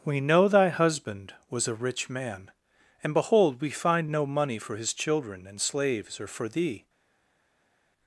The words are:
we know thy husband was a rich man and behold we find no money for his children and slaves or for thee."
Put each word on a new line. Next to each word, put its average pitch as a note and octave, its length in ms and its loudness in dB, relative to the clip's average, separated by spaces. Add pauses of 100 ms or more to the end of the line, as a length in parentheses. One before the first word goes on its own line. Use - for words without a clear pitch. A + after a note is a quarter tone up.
we C#3+ 160 -2
know D#3+ 280 6
thy G3 220 6
husband C3+ 640 -2 (160)
was A#2+ 180 -2
a A#2+ 60 -2
rich A#2+ 360 -6
man A#2 400 -10 (540)
and D#3 100 -2
behold D#3 480 4
we D3+ 80 -4
find E3+ 420 0
no D3+ 160 0
money C#3 320 -2
for G#2+ 180 -8
his A2 180 -6
children A2 520 -4
and G2+ 140 -16
slaves C3+ 600 -2
or G2+ 80 -8
for - 200 -6
thee." C#3+ 360 -4 (1200)